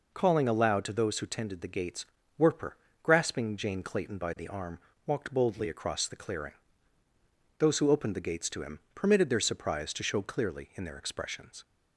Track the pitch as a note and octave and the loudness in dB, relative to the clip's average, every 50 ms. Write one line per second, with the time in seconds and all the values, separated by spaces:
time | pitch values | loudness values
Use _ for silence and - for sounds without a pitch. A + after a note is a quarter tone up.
0 | _ _ _ - - F#3 E3 D#3 C3+ A#2+ A2+ A2 A2+ A2 G#2 G2 G2+ - G2+ A2+ | _ _ _ 2 4 4 6 6 4 4 4 4 4 4 4 2 -2 -2 -2 0
1 | A2+ G#2+ G#2 - A2 - - - A2+ G#2 F#2+ E2+ F#2 F2+ F2+ G2+ F2+ F2 - - | 0 0 0 -4 -6 -6 -6 -6 -6 -6 -6 -8 -10 -6 -6 -4 -6 -4 -8 -10
2 | - _ _ _ _ _ _ - D3+ E3 - - - D2+ - _ _ _ _ _ | -14 _ _ _ _ _ _ 4 4 4 4 2 -10 -10 -10 _ _ _ _ _
3 | - - D#3+ E3 D#3 - - C#3 A#2 A2 G#2+ G2 - G#2+ F#2+ F#2+ F2+ - - G#2+ | 4 4 4 4 4 0 -2 -2 -2 -2 -4 -4 -4 -4 -4 -4 -6 -4 -4 -4
4 | F2 - G#2 F#2 F2 E2+ E2 E2 E2+ - F#2+ G2+ F#2 E2+ E2+ - _ _ _ _ | -4 -4 -8 -6 -4 -6 -6 -6 -8 -8 -6 -8 -6 -8 -10 -12 _ _ _ _
5 | _ - D3 C#3 - - B2+ C3 B2 A#2 G2 G#2+ - E2 D#2 - - F2 D2+ - | _ -2 -2 -2 -2 -4 0 2 2 2 2 -2 -6 -6 -6 -4 -4 -4 -2 -2
6 | - - - - - - G2 D#2+ D2 C#2+ - _ _ _ _ _ _ _ _ _ | -6 -6 -6 -12 -8 -8 -6 -6 -6 -8 -12 _ _ _ _ _ _ _ _ _
7 | _ _ _ _ _ _ _ _ _ _ _ _ D#3 D#3 C#3+ - D3 C#3+ D3 C#3+ | _ _ _ _ _ _ _ _ _ _ _ _ 2 2 4 4 4 4 4 4
8 | - A2+ F2+ F#2 F2 F2+ E2+ E2+ - - - F2 D2 C#2 D2+ - _ _ _ - | 4 -2 -2 -2 -2 -4 -4 -4 -4 -6 -6 -6 -8 -8 -10 -14 _ _ _ 0
9 | - G3 G#3 F#3+ F#3 B2+ B2 G#2+ - - A2+ - - F#2+ D#2+ D2+ D#2 - - - | 4 6 6 6 6 4 2 2 2 0 -2 -2 -2 -4 -2 -2 -4 -6 -6 -4
10 | - - - G#2+ F#2+ - - - A#2+ F#2+ D2 C#2 C#2+ _ _ - F#2 E2 C#2 C#2+ | -4 -2 -2 -2 -2 -2 -4 -2 -2 -2 -4 -6 -12 _ _ -10 -8 -8 -10 -10
11 | - - - - - - - - - - - - - _ _ _ _ _ _ | -10 -8 -6 -6 -8 -8 -8 -12 -14 -20 -20 -20 -20 _ _ _ _ _ _